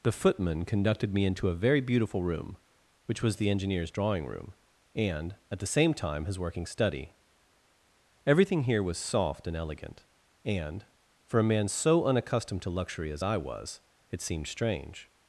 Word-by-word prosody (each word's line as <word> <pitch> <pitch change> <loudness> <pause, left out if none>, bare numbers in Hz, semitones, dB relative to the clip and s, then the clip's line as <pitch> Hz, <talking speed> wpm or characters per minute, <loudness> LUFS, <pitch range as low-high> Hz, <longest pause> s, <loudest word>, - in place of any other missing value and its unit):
The 115 - +4
footman 90 - +2
conducted 105 0 +1
me 100 0 +3
into 95 +1 0
a 90 - 0
very 125 - +5
beautiful 120 -7 +1
room, 85 -3 -4 0.5
which - - -4
was 110 -3 +2
the 105 -2 +1
engineer's 95 -4 -1
drawing 100 -4 0
room, - - -11 0.4
and, 90 -4 -2 0.2
at 100 - -6
the 100 - -4
same 155 +10 +5
time, 75 - -4
his 100 -2 -5
working 85 -1 -5
study. - - -2 1.1
Everything 175 +2 +6
here 120 -4 +3
was 90 -3 -2
soft - - -1
and 85 - -5
elegant, 80 -2 -9 0.4
and, 95 -1 -4 0.4
for 115 - +2
a 110 0 +4
man 105 -2 +3
so 160 - +4
unaccustomed 120 -6 0
to 95 - -4
luxury 85 -3 -4
as 75 - -6
I - - +1
was, - - -8 0.3
it - - -7
seemed 80 -4 -4
strange. 110 +3 -4
100 Hz, 170 wpm, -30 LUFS, 85-115 Hz, 1.1 s, Everything